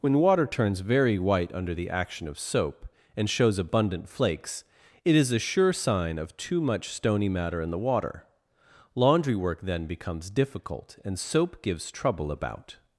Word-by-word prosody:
When 140 Hz, -1 st, +4 dB
water 170 Hz, -1 st, +6 dB
turns 100 Hz, -6 st, 0 dB
very 120 Hz, +1 st, +3 dB
white 90 Hz, -2 st, +1 dB
under 90 Hz, -1 st, -4 dB
the 85 Hz, +1 st, -6 dB
action 90 Hz, -2 st, -4 dB
of 75 Hz, -, -10 dB
soap -, -, -2 dB, 0.3 s
and 105 Hz, 0 st, -1 dB
shows 110 Hz, -3 st, +3 dB
abundant 95 Hz, 0 st, 0 dB
flakes, -, -, -2 dB, 0.4 s
it 165 Hz, -, +5 dB
is 150 Hz, -4 st, +6 dB
a 115 Hz, -2 st, +2 dB
sure 185 Hz, +9 st, +3 dB
sign 85 Hz, -, 0 dB
of 80 Hz, +4 st, -8 dB
too 175 Hz, -2 st, -2 dB
much 110 Hz, -, -1 dB
stony 105 Hz, -3 st, 0 dB
matter 85 Hz, -2 st, -2 dB
in 80 Hz, +1 st, -4 dB
the 85 Hz, -, -4 dB
water. 120 Hz, 0 st, -2 dB, 0.7 s
Laundry 135 Hz, 0 st, +5 dB
work 90 Hz, -3 st, -2 dB
then 85 Hz, -4 st, -4 dB
becomes 85 Hz, +1 st, -8 dB
difficult 135 Hz, +6 st, -4 dB
and 95 Hz, -2 st, -6 dB
soap 170 Hz, +2 st, 0 dB
gives 90 Hz, -8 st, -4 dB
trouble 75 Hz, -1 st, -2 dB
about 75 Hz, -, -9 dB
100 Hz, 170 wpm, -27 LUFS, 85-130 Hz, 0.7 s, water